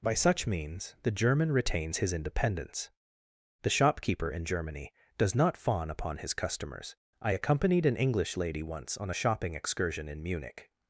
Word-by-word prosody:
By 110 0 +2
such 175 +4 +4
means 85 -2 -4
the 120 - +2
German 135 +10 +3
retains 85 - +1
his 95 - +1
independence. 85 -3 -2 0.7
The - - +1
shopkeeper - - +3
in 85 -1 -6
Germany 80 -6 -4 0.3
does - - +3
not - - +5
fawn 80 -1 -1
upon 75 - -6
his - - -2
customers. - - -5 0.3
I 105 -3 +1
accompanied 160 - +3
an 135 -5 +5
English 130 -7 +1
lady 80 -3 -2
once 80 -4 -5
on 100 -2 -6
a 90 - -3
shopping 110 -8 0
excursion 75 0 -2
in 75 +1 -10
Munich. 85 -7 -7
90 Hz, 165 wpm, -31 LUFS, 80-120 Hz, 0.7 s, not